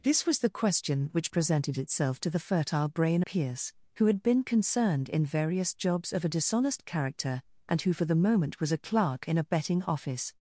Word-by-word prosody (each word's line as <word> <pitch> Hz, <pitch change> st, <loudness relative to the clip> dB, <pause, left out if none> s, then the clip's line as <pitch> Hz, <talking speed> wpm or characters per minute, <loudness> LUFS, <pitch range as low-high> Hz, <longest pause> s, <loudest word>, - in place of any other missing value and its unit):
This 290 Hz, +5 st, +4 dB
was 330 Hz, -3 st, +3 dB
the 235 Hz, -, +2 dB
question 155 Hz, -9 st, 0 dB
which 165 Hz, -1 st, -1 dB
presented 155 Hz, -5 st, +1 dB
itself 135 Hz, 0 st, -1 dB
to 175 Hz, -, -1 dB
the 180 Hz, -, 0 dB
fertile 155 Hz, -4 st, 0 dB
brain 165 Hz, +3 st, +1 dB
Pierce, 145 Hz, -9 st, -3 dB, 0.2 s
who 220 Hz, -, +4 dB
had 200 Hz, -2 st, +2 dB
been 245 Hz, +2 st, +4 dB
concerned 215 Hz, -, +2 dB
in 155 Hz, +3 st, 0 dB
various 160 Hz, +5 st, -1 dB
"jobs" 175 Hz, -1 st, -2 dB
of 185 Hz, -2 st, -2 dB
a -, -, +2 dB
dishonest 225 Hz, -, 0 dB
character, 135 Hz, -4 st, -3 dB, 0.3 s
and 170 Hz, -1 st, +1 dB
who 180 Hz, +4 st, +1 dB
for 170 Hz, +1 st, -1 dB
the 165 Hz, 0 st, +1 dB
moment 185 Hz, -2 st, +2 dB
was 160 Hz, -1 st, -1 dB
a 160 Hz, -, +1 dB
clerk 185 Hz, -, -1 dB
in 165 Hz, -, +2 dB
a 165 Hz, -, +2 dB
betting 175 Hz, +3 st, 0 dB
office. 140 Hz, -7 st, -4 dB
165 Hz, 200 wpm, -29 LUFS, 150-190 Hz, 0.3 s, This